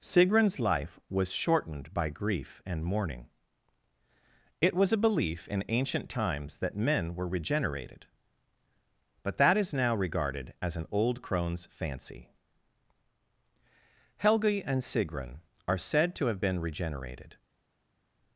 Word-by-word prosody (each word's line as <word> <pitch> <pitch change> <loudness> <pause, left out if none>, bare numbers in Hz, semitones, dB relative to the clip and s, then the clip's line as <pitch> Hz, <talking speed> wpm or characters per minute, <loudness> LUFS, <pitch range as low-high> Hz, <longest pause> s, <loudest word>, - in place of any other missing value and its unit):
Sigrun's 195 +1 +6
life 85 - 0
was 95 -1 +1
shortened 80 - 0
by 80 -3 0
grief 100 +5 -4
and 85 -4 -4
mourning. 85 - -3 1.3
It 180 +3 +4
was 195 +2 +4
a 225 -1 +2
belief 85 - +1
in 100 -1 -2
ancient 125 +4 0
times 70 +1 -3
that 95 0 -3
men 105 - +1
were 90 +1 -4
regenerated, 85 - -3 1.1
but 100 - -5
that 140 +8 +7
is 195 -8 0
now 120 -3 +2
regarded 70 - -3
as 85 -2 -2
an 80 - -5
old 120 +4 0
crone's 85 -3 -2
fancy. 65 -7 -8 1.9
Helgi 210 -1 +3
and 130 -2 -1
Sigrun 75 - -1 0.3
are 90 +1 +2
said 155 - +4
to 140 - 0
have 105 -5 -1
been 95 -2 0
regenerated. 75 -6 -6
95 Hz, 125 wpm, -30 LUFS, -, 1.9 s, that